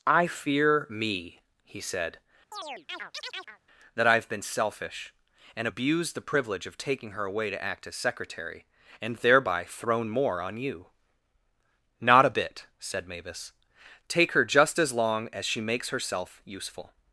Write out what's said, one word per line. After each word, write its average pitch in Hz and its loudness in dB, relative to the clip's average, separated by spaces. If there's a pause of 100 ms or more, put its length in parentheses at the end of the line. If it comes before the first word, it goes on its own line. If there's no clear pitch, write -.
"I 160 6
fear 151 2
me," 104 -6 (220)
he - -14
said, 87 -4 (1800)
"that 113 0
I've 113 4
been 104 -8
selfish, - -6 (440)
and 113 -4
abused 139 -2
the - -10
privilege 110 -2
of 92 -14
taking 123 -6
her 104 -6
away 104 -2
to 95 -6
act 95 -6
as 87 -14
secretary, 82 -6 (340)
and 117 -6
thereby 117 4
thrown 113 -2
more 107 0
on 95 -6
you." 110 -8 (1120)
"Not 123 10
a 131 4
bit," - -4 (120)
said 92 -8
Mavis. 87 -12 (560)
"Take 170 2
her 135 6
just 143 6
as 143 2
long 113 0
as 104 -8
she - -2
makes 113 -2
herself 95 -6
useful." - -12 (200)